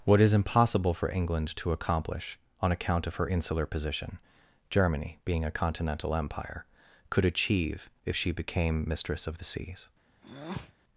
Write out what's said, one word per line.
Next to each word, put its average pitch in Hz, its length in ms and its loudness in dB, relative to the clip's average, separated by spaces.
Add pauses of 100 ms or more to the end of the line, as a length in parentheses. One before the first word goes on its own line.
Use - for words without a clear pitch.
What 101 160 8
is 107 140 8
impossible 101 600 4
for - 160 -2
England 82 460 0
to - 140 -2
accomplish, - 680 -4 (200)
on 92 120 2
account 87 340 0
of 80 120 -6
her 87 120 -2
insular 80 380 0
position, 76 520 -6 (520)
Germany, 82 560 2
being 82 180 0
a 78 80 -2
continental 80 640 -2
Empire, - 500 -6 (440)
could 92 160 2
achieve 85 640 0 (160)
if 90 100 -4
she - 160 0
became 80 560 0
mistress 78 400 -2
of 80 120 -8
the 82 40 -6
seas. - 460 -6 (1080)